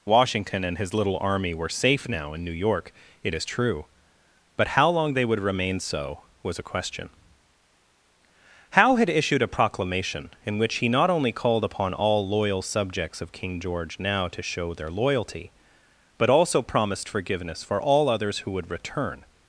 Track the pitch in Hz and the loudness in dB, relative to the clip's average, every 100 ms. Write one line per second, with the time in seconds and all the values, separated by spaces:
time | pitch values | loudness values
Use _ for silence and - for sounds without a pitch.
0 | - 113 127 110 - 101 90 85 90 107 | 6 6 6 0 -4 -4 -2 -2 -2 0
1 | 98 92 98 98 92 82 82 - 127 139 | 0 0 0 0 -2 -4 -6 2 2 2
2 | - 85 73 78 87 82 104 92 - - | -2 -6 -6 -8 -6 -2 0 0 -4 -20
3 | - _ 98 80 - - 120 78 - _ | -20 _ -6 -4 -6 -2 -2 -2 -8 _
4 | _ _ _ _ _ - 107 - 156 170 | _ _ _ _ _ -2 2 6 4 4
5 | 156 131 120 110 98 95 92 95 - 76 | 0 0 2 0 0 0 0 -2 -4 -4
6 | 71 73 _ _ 92 85 - 92 - - | -6 -10 _ _ -6 -6 -4 -6 -6 -10
7 | - - _ _ _ _ _ _ _ _ | -14 -18 _ _ _ _ _ _ _ _
8 | _ _ _ _ - - _ 185 233 247 | _ _ _ _ -20 -20 _ 4 6 4
9 | 202 156 - 143 117 - 107 - 92 92 | 4 2 2 0 0 2 0 0 -2 -2
10 | 95 73 - - - 104 113 - 120 127 | -4 -8 -12 -10 -6 -2 0 0 0 2
11 | 175 175 127 - 123 113 104 - 95 87 | 2 2 0 0 0 2 0 0 -2 0
12 | 107 107 95 104 104 95 - 110 98 90 | 2 2 2 0 2 0 -2 -2 -2 -4
13 | 80 - - - 92 90 90 87 82 - | -6 -6 -12 -8 -8 -6 -4 -4 -6 -4
14 | 98 101 87 - - - 85 82 78 90 | -2 0 -2 -6 -8 -6 -6 -6 -6 -2
15 | 131 135 101 82 82 _ _ _ _ _ | 0 0 -2 -10 -14 _ _ _ _ _
16 | _ _ 117 143 175 147 120 127 107 95 | _ _ 6 6 6 2 2 2 2 -2
17 | - 104 87 92 85 80 - 101 143 143 | -4 -6 -2 -4 -4 -10 -4 -2 2 4
18 | 143 110 104 98 - 95 85 85 - - | 4 0 -2 -4 -4 -6 -4 -8 -6 -6
19 | 113 - - _ | -6 -8 -18 _